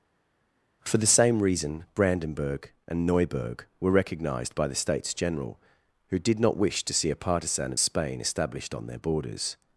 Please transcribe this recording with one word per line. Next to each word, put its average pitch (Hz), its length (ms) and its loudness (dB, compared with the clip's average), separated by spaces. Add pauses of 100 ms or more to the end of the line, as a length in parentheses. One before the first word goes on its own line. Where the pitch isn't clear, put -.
(800)
For - 160 0
the 107 100 4
same 117 340 6
reason 80 440 0 (100)
Brandenburg 78 760 0 (160)
and 85 180 0
Neuburg 69 580 0 (140)
were 92 140 2
recognised 78 600 0
by 76 120 0
the 67 80 -4
States - 400 -2
General, 76 440 -4 (500)
who 95 100 -2
did 110 220 2
not 113 160 4
wish 92 280 0
to - 80 -6
see - 180 0
a 71 60 -2
partisan 82 560 -2
of 62 80 -2
Spain 65 420 -2
established 67 540 -4
on 57 120 -8
their 60 120 -10
borders. 67 600 -4 (180)